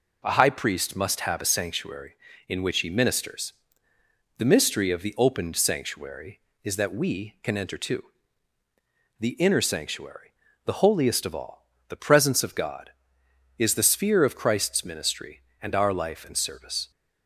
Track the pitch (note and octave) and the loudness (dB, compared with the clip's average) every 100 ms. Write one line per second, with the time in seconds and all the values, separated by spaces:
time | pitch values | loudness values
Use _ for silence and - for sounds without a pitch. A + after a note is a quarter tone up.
0 | _ _ - A#2+ C#3 C#3 A2+ F2+ - F#2 | _ _ 0 4 4 4 -2 0 -4 -2
1 | F#2+ - - E2+ - - F2 - - C#2+ | -2 -2 -4 -2 0 -2 -2 -8 -10 -14
2 | C#2 _ - - - F#2 F#2 - E2+ G2 | -16 _ -20 -20 -8 -2 -2 -2 -2 0
3 | A#2+ - - - - _ _ _ _ _ | 2 0 -6 -10 -12 _ _ _ _ _
4 | _ _ _ - A#2 A#3 - - F#2+ F2 | _ _ _ -2 4 4 4 0 -2 -2
5 | G2+ G#2+ A2+ - E2+ D#2+ - D2+ - - | -4 2 2 2 -4 -2 -2 -2 -6 -10
6 | C#2 C2+ E2+ - _ _ G#2+ F#2+ G2 F#2+ | -12 -12 -16 -20 _ _ -8 -2 -4 -2
7 | - F#2 G#2+ _ - G2+ F#2+ - - - | -4 -4 -8 _ -4 -4 -4 -8 -6 -6
8 | - _ _ _ _ _ _ _ _ _ | -6 _ _ _ _ _ _ _ _ _
9 | _ _ A#2 - F3 D#3+ - F2 D2 - | _ _ -4 2 4 4 2 -2 -4 -10
10 | C#2 - - _ _ _ - - G3 G3+ | -10 -16 -20 _ _ _ -6 4 4 6
11 | B2+ - F#2 D#2 B1 - _ _ _ - | 2 2 -4 -8 -10 -18 _ _ _ -14
12 | - D3 C#3 B2+ - - D#2 C2+ - _ | 6 6 8 0 -2 -4 -4 -8 -16 _
13 | _ _ _ _ _ - A2+ - A2 - | _ _ _ _ _ 0 0 4 2 2
14 | G3+ G#3 C3 - B2 G#2+ - - F#2 D#2 | 2 4 4 2 0 2 -2 -4 -6 -6
15 | - - - - _ _ G#2 G2 G2+ F#2 | -6 -6 -12 -18 _ _ -4 2 2 0
16 | E2 D#2 - - - D2+ - - - _ | -4 -8 -8 -6 -6 -8 -8 -8 -8 _
17 | _ _ | _ _